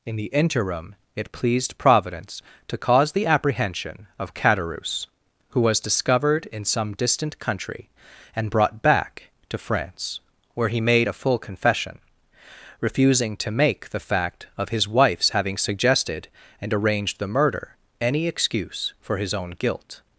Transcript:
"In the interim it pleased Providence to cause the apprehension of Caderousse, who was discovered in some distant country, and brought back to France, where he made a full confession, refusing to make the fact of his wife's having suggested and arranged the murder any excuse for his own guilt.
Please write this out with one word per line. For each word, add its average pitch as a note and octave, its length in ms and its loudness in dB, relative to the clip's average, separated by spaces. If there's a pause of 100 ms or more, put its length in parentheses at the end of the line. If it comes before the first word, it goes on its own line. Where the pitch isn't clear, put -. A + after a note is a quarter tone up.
"In A2 120 -6
the G#2+ 180 -6
interim G2 600 0 (200)
it G#2 160 -6
pleased B2 460 -2
Providence F#2 640 2 (280)
to - 80 -6
cause C#3 340 2
the G3+ 160 -2
apprehension B2+ 800 -2 (100)
of F#2+ 160 -8
Caderousse, F#2 720 0 (440)
who B2+ 120 0
was A2+ 180 2
discovered C#3+ 680 0
in G#2 180 -10
some G#2 300 -2
distant D3+ 420 -2
country, - 500 -6 (480)
and A2 140 -2
brought G#2+ 320 2
back - 480 0 (200)
to G#2+ 100 -6
France, - 600 -6 (360)
where A#2 140 0
he A#2 120 -2
made A#2 260 4
a G2 60 -2
full B2+ 260 0
confession, - 600 -2 (800)
refusing A#2+ 560 2
to - 160 -4
make B2 380 0
the G#2 100 -4
fact F2+ 460 -2 (100)
of G2 140 -4
his G#2 180 0
wife's A2 440 4
having F#2+ 260 -2
suggested G#2+ 720 0 (320)
and G#2+ 100 -4
arranged G#2 480 0
the G2 80 -4
murder A#2+ 480 0 (240)
any C#3 260 0
excuse - 760 -4
for G2+ 160 -2
his G2 160 -2
own F#2 160 -4
guilt. - 500 -6 (180)